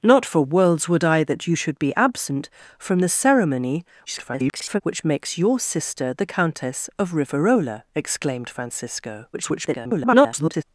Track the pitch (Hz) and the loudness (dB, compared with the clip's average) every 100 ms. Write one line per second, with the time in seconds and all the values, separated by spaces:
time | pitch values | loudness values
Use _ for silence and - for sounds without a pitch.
0 | 214 262 - 165 139 175 185 165 - 170 | 8 6 6 0 2 4 4 4 2 2
1 | 165 160 156 - - 165 - 143 143 160 | 4 2 2 -2 0 -2 -2 -2 -2 2
2 | 254 - - 139 - - - _ - 185 | 0 0 -4 -6 -6 -18 -20 _ -2 0
3 | 180 - 269 269 170 131 123 151 - _ | 2 2 4 4 2 0 -2 -4 -6 _
4 | - - - 127 131 - - 208 175 - | -12 -12 -8 -2 -2 -4 -6 -4 -4 -2
5 | 160 143 - - 196 254 - 165 - - | -2 -2 -4 0 2 2 -2 -4 -6 -6
6 | 127 131 196 - 165 - 127 139 - - | -6 -4 -4 0 0 -2 -8 -8 -10 -4
7 | 190 165 139 143 185 254 131 107 _ 156 | -2 0 0 0 2 2 0 -6 _ -8
8 | - - 147 123 120 - 120 - 120 - | -6 -4 -4 -4 -8 -10 -8 -8 -10 -10
9 | 120 107 117 - - 165 - 123 117 190 | -10 -14 -12 -10 -4 -4 -4 -6 -2 -2
10 | 240 240 277 120 156 - - | 4 6 4 2 -2 -2 -6